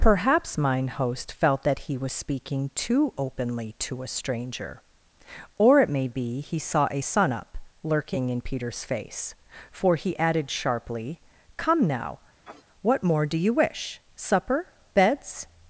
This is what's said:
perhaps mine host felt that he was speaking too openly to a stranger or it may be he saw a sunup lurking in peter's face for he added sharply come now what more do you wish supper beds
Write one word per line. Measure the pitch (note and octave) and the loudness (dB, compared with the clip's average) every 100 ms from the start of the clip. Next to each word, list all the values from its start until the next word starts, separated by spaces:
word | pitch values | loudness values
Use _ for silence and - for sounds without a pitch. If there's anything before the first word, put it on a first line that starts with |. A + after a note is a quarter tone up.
perhaps | A3+ G3 G#3 E4 - - | 8 6 4 2 0 -2
mine | C#3+ C3 C3 | 0 0 -2
host | - B2 B2+ - | -2 -4 -4 -10
felt | - D#3 C3+ | 0 2 2
that | D3 C#3 | 0 -2
he | - C3 | -4 -6
was | C3 | -4
speaking | - - C#3 - C3+ C#3 | -6 -6 -6 -4 -4 -4
too | - - B3+ D4 - | -6 0 2 2 -2
openly | C3+ - A#2+ A#2+ A2+ - | -6 -4 -4 -4 -8 -8
to | - B2+ | -8 -8
a | B2+ | -6
stranger | - - A#2 B2 A#2 F2 B1+ _ _ _ _ - - - - | -6 -4 -4 -6 -10 -10 -12 _ _ _ _ -20 -20 -18 4
or | A3 C#4+ | 6 8
it | A#3+ | 6
may | C#3 C3 | 0 -2
be | B2 A#2+ B2+ | -4 -4 -6
he | D3 D#3+ | -4 -6
saw | - D#3 C#3+ | -2 0 0
a | C#3 | 0
sunup | - G#3+ F3 A#2 - - - _ | -2 2 2 0 -6 -12 -12 _
lurking | D#3+ D#3 - C3+ B2+ | -2 -2 0 -4 -2
in | B2 | -4
peter's | - C3 A#2+ - | -4 -6 -6 -10
face | - A2+ - - - - _ - - | -6 -6 -6 -12 -12 -14 _ -20 -20
for | - F#3+ E3 | 0 2 2
he | F#3+ E3 | 0 0
added | E3 D#3+ C#3+ | 0 0 -2
sharply | - C#3 A#2 - A#2 A#2 E3+ _ _ _ - | -4 -2 -2 -4 -8 -8 -12 _ _ _ -4
come | - E4+ F3+ | 0 4 4
now | B2+ D#2 - _ _ - - _ _ | 0 -6 -10 _ _ -20 -20 _ _
what | F#3+ - | 0 2
more | F3+ D#3 D3+ | 2 2 2
do | D#3+ | 2
you | F#3+ | 2
wish | B3 C#4+ - - - _ | 2 2 0 -12 -14 _
supper | - - F#3+ - C#4 F#4 _ _ | -18 0 0 2 -2 -2 _ _
beds | G3+ F#3+ C#4 - - - _ | 4 4 2 -6 -18 -18 _